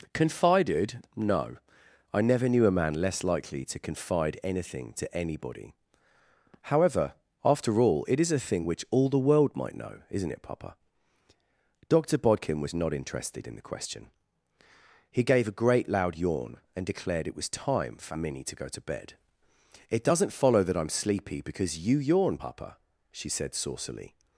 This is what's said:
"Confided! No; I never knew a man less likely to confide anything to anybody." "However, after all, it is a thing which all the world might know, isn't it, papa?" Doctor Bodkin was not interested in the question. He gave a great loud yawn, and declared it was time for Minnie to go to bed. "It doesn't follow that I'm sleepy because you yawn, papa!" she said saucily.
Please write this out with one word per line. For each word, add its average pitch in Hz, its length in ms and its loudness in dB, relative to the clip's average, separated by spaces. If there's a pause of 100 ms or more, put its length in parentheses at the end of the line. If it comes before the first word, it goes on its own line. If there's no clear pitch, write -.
(120)
"Confided! 151 880 2 (120)
No; 92 420 -2 (560)
I 101 80 2
never 123 280 4
knew 123 160 6
a 95 120 6
man 80 160 2
less 90 300 -2
likely 76 420 -2
to - 140 -12
confide 78 640 -4
anything 87 500 -6
to - 220 -8
anybody." 76 600 -8 (880)
"However, 139 500 2 (320)
after 123 340 4
all, 90 280 4
it 131 120 2
is 170 120 2
a 147 80 0
thing 87 260 0
which 82 240 -2
all 135 200 4
the 131 160 2
world 147 300 4
might 64 200 -6
know, - 340 -12
isn't 92 220 -2
it, - 100 -10
papa?" - 340 -12 (1120)
Doctor 156 300 4
Bodkin 101 440 2
was 71 120 -4
not 82 220 0
interested 65 520 -8
in 58 80 -12
the - 140 -20
question. - 400 -10 (1000)
He 123 120 0
gave 123 240 4
a 104 100 -8
great 120 300 2
loud 90 300 0
yawn, 73 440 -2 (140)
and 92 80 -4
declared 87 440 -4
it - 80 -8
was - 140 -8
time 80 480 -4
for - 200 -10
Minnie 76 280 -4
to - 100 -10
go - 140 -10
to - 120 -12
bed. - 360 -10 (720)
"It 117 120 -2
doesn't 170 300 2
follow 120 300 6
that 87 140 0
I'm 78 120 -2
sleepy 95 520 -2
because 78 360 -4
you 113 220 2
yawn, 143 400 0
papa!" - 420 -12 (320)
she - 180 -12
said - 240 -4
saucily. 60 640 -8 (220)